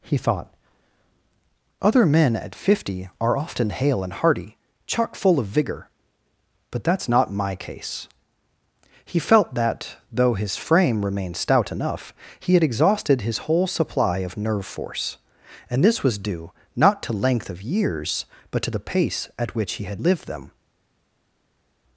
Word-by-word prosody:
He - - -1
thought: - - -2 1.3
"Other 225 +2 +6
men 155 -6 +5
at - - -7
fifty 95 - 0
are 115 +3 +2
often 135 -6 -2
hale 130 -2 0
and 90 -1 -7
hearty, 110 - 0 0.3
chock 230 0 -1
full 185 -6 +4
of 115 - -3
vigor. 140 +8 -2 0.8
But 120 - -5
that's 175 0 0
not 120 -2 +3
my 100 -1 -2
case." 95 - -8 1.0
He 170 - -1
felt 205 - +5
that, 115 -1 -2 0.2
though 125 -1 +3
his 100 0 -2
frame 135 - +3
remained 100 -3 -4
stout - - +2
enough, - - -5 0.3
he 180 - 0
had 175 -2 +6
exhausted 145 - +3
his 110 +1 -2
whole 170 +4 +1
supply 135 - 0
of 90 0 -6
nerve 105 -2 -2
force; - - -5 0.5
and 125 +5 +1
this 225 +3 +4
was 125 -6 +2
due 95 -4 -6 0.2
not 200 - +5
to - - -3
length 115 +1 0
of 90 0 -8
years, 110 - -1 0.3
but - - -2
to - - -1
the - - -3
pace - - -1
at 120 0 -4
which 110 0 -1
he 115 - -6
had 100 0 -7
lived 180 +1 +1
them. 70 -4 -9
120 Hz, 155 wpm, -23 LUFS, 100-165 Hz, 1.3 s, Other